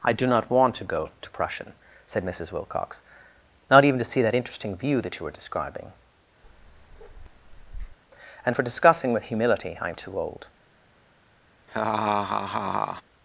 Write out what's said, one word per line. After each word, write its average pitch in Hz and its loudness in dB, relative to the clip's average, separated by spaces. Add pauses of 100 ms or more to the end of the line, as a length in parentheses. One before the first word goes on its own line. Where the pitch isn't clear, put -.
"I 120 4
do 127 0
not 123 2
want 123 6
to - -10
go 80 -4 (100)
to - -18
Prussian" - -6 (340)
said 104 -2
Missus 87 -8
Wilcox - -6 (680)
"not 139 10
even 135 4
to 113 0
see - 0
that 107 2
interesting 120 -4
view 131 0
that 92 -6
you 82 -8
were 73 -6
describing. - -8 (2500)
And 120 0
for 135 0
discussing 127 4
with 110 0
humility 107 0
I 85 -6
am 82 -8
too 95 -12
old. 80 -6 (2750)